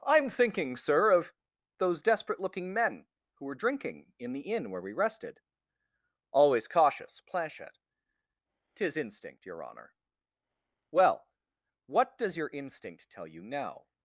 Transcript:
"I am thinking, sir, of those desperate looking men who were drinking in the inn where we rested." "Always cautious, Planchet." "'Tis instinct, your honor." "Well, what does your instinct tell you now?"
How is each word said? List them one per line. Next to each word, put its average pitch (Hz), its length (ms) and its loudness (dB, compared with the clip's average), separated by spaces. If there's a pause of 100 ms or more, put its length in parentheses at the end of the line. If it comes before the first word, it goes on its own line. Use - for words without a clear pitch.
"I 294 140 4
am 277 120 4
thinking, 180 480 0
sir, 175 340 4
of 175 200 4 (460)
those 175 240 0
desperate 214 380 0
looking 185 340 -6
men 202 320 -2 (300)
who 139 100 -12
were 139 80 -8
drinking 147 640 -6
in 123 160 -8
the 160 180 -8
inn 170 200 -6
where 92 100 -6
we 98 120 -10
rested." 170 480 -4 (880)
"Always 135 360 4
cautious, - 540 2
Planchet." - 560 -8 (1000)
"'Tis 165 220 -2
instinct, 104 480 -10
your 82 180 -12
honor." 58 340 -16 (920)
"Well, 160 380 4 (560)
what 226 320 0
does 185 220 -4
your 151 120 -4
instinct 131 600 -14
tell 90 160 -14
you 80 160 -16
now?" 110 460 -10 (160)